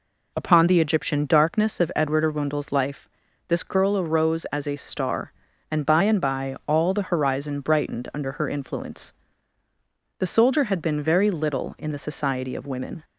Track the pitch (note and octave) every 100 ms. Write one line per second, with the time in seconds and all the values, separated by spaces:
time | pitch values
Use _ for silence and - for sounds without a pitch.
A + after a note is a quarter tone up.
0 | _ _ _ - - E3+ E3+ F3+ D#3 D#3+
1 | - D3 D3 D#3 D#3+ - G#3+ - E3+ -
2 | D#3 D#3 D#3 D3+ C#3+ D3 C#3 C#3 C3+ C#3
3 | _ _ _ _ _ E3+ - F#3+ G3 G3+
4 | E3 D#3+ D#3+ E3 - D3+ C#3+ C#3+ - -
5 | C3 F2 - _ _ _ _ D#3 D3 D#3
6 | G3+ G#3 C#3+ C3+ C3+ C3 - D#3 E3+ F#3+
7 | F#3+ E3 C#3+ C3+ D3 C#3+ C#3 D#3 - A#2
8 | B2 - C3+ - D3 C#3+ C3+ C3 - -
9 | - _ _ _ _ _ _ _ _ _
10 | _ _ F#3 - B3 C4+ B3 F#3 D#3 D3+
11 | D3 F3 G#3 E3 D3+ C3 - - D#3 C#3+
12 | - - C#3 C3 C3 A#2+ C#3+ B2+ B2+ E3
13 | -